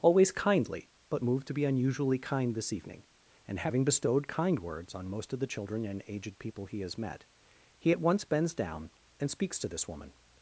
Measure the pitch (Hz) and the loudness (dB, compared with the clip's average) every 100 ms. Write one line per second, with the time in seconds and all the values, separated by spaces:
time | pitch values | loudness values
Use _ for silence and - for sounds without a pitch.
0 | 170 185 190 - 202 196 113 87 - _ | 8 8 6 4 2 4 2 -4 -10 _
1 | _ 151 120 131 - 143 143 131 131 131 | _ 0 2 0 -2 -2 2 2 2 2
2 | 135 131 - 139 123 110 - 98 92 87 | 0 0 0 0 0 -2 -4 -6 -8 -16
3 | - _ _ _ - 98 - 123 135 - | -20 _ _ _ -8 -4 0 2 2 2
4 | 135 131 143 - 175 143 85 80 87 95 | 2 2 0 0 2 0 -2 -8 -10 -10
5 | 92 104 - 127 131 - 101 110 110 98 | -6 -6 -6 -6 -4 -4 -4 -4 -4 -6
6 | - 104 101 95 113 107 98 104 92 98 | -8 -8 -8 -10 -12 -10 -8 -6 -6 -6
7 | 107 - - _ _ - _ _ 165 170 | -8 -8 -16 _ _ -20 _ _ 2 4
8 | 165 196 - 151 165 - 90 78 80 _ | 4 2 2 2 2 -2 -4 -6 -12 _
9 | _ _ 143 - 190 - - 85 - 78 | _ _ -6 -2 -4 -4 -6 -6 -8 -10
10 | 69 - _ _ | -14 -20 _ _